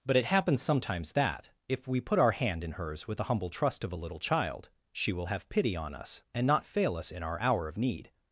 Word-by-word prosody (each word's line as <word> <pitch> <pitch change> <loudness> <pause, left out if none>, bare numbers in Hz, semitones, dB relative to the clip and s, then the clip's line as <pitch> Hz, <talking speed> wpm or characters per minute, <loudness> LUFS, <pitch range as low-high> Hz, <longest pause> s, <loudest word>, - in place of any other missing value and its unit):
But 135 0 +4
it 125 - +4
happens 190 -9 +4
sometimes 95 - +3
that, - - 0 0.2
if 130 0 -3
we 130 -1 0
put 210 - 0
our - - +7
hand 100 - -2
in 80 -2 -6
hers 75 -2 -7
with 110 - -6
the - - -1
humble 105 -8 -1
trust - - 0
of - - -4
a 90 - -6
little 85 0 -9
child, - - -1 0.2
she - - +1
will 90 -1 -4
have 100 +2 -5
pity 200 - +1
on 75 -2 -6
us, 65 - -6
and 125 +2 +1
not 150 +1 +5
fail 200 -3 0
us - - -1
in 90 - -9
our 85 +2 -4
hour 120 -10 +2
of 90 - -9
need. 125 +2 -2
110 Hz, 255 wpm, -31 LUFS, 85-130 Hz, 0.2 s, our